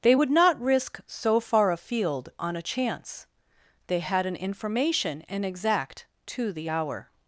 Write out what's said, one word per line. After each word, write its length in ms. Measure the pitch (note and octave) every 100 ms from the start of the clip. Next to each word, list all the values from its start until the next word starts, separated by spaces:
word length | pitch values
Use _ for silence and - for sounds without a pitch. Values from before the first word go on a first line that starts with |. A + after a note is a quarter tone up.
They 140 | A3+
would 180 | C4 C#4
not 300 | D4+ F4+ D4+
risk 400 | B3 C4 - - -
so 340 | - A3+ A3+
far 300 | - A3 G3+
afield 580 | E3+ - A#3 F3+ C#3 C3+ -
on 160 | E3+
a 80 | E3+
chance. 640 | - B3+ B3+ D#3 - - - _ _ _ _ _ -
They 100 | F3
had 280 | D#3+ F#3+ F#3
an 100 |
information 880 | F3+ F#3+ G3 G#3+ A3+ D#4 D#4+ E3+ D3 -
and 160 | G3
exact 640 | F#3+ F3+ G#3+ G3+ C3+ - - _ -
to 260 | - A3+
the 180 | D#3+ D#3+
hour. 420 | D#3+ D3+ G#2+ - _